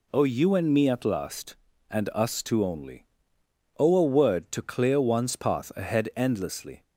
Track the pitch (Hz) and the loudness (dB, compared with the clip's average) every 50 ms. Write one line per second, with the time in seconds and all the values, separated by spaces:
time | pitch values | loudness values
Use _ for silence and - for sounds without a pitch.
0 | _ _ - 131 147 135 120 120 160 190 196 185 170 156 143 143 143 135 123 120 | _ _ 0 2 2 2 2 2 2 2 2 2 2 2 2 4 4 2 0 0
1 | - 113 92 73 71 73 - - - - - _ _ _ _ _ _ _ - 107 | 0 -2 -2 -2 -4 -8 -12 -14 -16 -18 -20 _ _ _ _ _ _ _ -4 -4
2 | 104 98 - - 113 117 - - - - 120 110 101 92 85 78 69 65 64 64 | -4 -2 -2 -2 -2 -2 -2 -8 -4 -2 0 0 0 -2 -4 -8 -10 -14 -16 -18
3 | _ _ _ _ _ _ _ _ _ _ _ _ _ _ _ - 139 165 180 185 | _ _ _ _ _ _ _ _ _ _ _ _ _ _ _ 2 4 4 6 4
4 | 170 143 131 147 147 117 92 85 - _ - 123 - - - - 123 127 139 143 | 4 4 4 4 4 4 4 0 -4 _ -8 -8 -8 -6 -2 0 0 2 2 2
5 | 135 117 113 117 123 123 - _ - 120 90 73 - - - - 95 90 120 113 | 2 2 2 0 0 -4 -6 _ -2 -2 -2 -2 -6 -10 -12 -12 -8 -2 -2 -2
6 | 110 113 _ 120 127 131 123 98 92 80 - - - 71 64 - _ _ _ | -2 -2 _ -2 0 0 0 -2 -4 -6 -8 -10 -14 -16 -18 -18 _ _ _